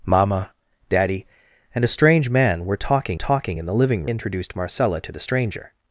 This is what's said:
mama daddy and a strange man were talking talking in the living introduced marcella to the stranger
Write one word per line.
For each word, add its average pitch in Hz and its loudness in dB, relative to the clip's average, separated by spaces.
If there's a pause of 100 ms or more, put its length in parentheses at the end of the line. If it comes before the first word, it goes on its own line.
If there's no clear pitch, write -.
mama 95 2 (380)
daddy 95 0 (480)
and 120 0
a - 0
strange 156 4
man 113 2
were 98 -2
talking 117 -2
talking 113 -2
in 80 -8
the 90 -4
living 117 2
introduced 101 -6
marcella 90 -2
to - -12
the 78 -12
stranger 127 -4 (200)